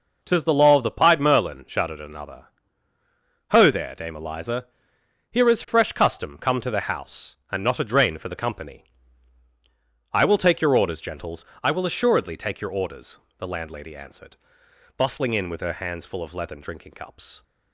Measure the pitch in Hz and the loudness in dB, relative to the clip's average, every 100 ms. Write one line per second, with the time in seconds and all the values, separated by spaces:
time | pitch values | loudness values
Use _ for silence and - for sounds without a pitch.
0 | _ _ - 175 147 143 147 143 113 - | _ _ -2 0 2 6 8 8 4 4
1 | 165 160 147 135 87 69 67 - 82 78 | 4 6 4 4 2 -8 -6 -4 -4 -6
2 | 76 76 71 65 - _ _ _ _ _ | -12 -12 -14 -16 -20 _ _ _ _ _
3 | _ _ _ _ _ 226 180 98 69 - | _ _ _ _ _ 6 6 4 -6 -8
4 | 82 78 80 80 90 120 - _ _ _ | -10 -8 -8 -6 -4 -6 -6 _ _ _
5 | _ _ _ 240 240 226 - 226 - - | _ _ _ 2 2 2 2 2 2 2
6 | 165 - 80 71 - 127 127 107 - 80 | 0 0 -8 -4 -2 0 -2 -4 -4 -8
7 | 67 - - _ _ 98 104 127 113 131 | -8 -10 -12 _ _ -2 -2 -2 0 2
8 | 110 - 90 87 120 107 76 65 _ _ | 2 -2 -10 -6 -6 -6 -14 -16 _ _
9 | _ _ _ _ _ _ _ _ _ _ | _ _ _ _ _ _ _ _ _ _
10 | _ 104 147 202 180 170 151 127 90 80 | _ 0 2 4 4 4 4 4 2 -2
11 | - 78 85 85 - - 131 156 180 - | -8 -10 -10 -12 -14 -4 -2 -2 -2 0
12 | 240 180 - 80 107 - 104 98 92 65 | 4 2 0 -6 -6 -4 -4 -2 -4 -6
13 | 64 - _ _ 92 85 80 76 76 73 | -12 -12 _ _ -8 -6 -8 -10 -12 -14
14 | 71 - 73 _ _ _ _ _ _ - | -14 -16 -18 _ _ _ _ _ _ -2
15 | 135 - 127 110 90 85 87 82 90 85 | -2 0 0 0 -2 -4 -6 -4 -6 -8
16 | - 95 80 87 82 73 - 80 - - | -8 -8 -6 -6 -8 -8 -10 -12 -14 -18
17 | - - - - _ _ _ | -18 -12 -12 -12 _ _ _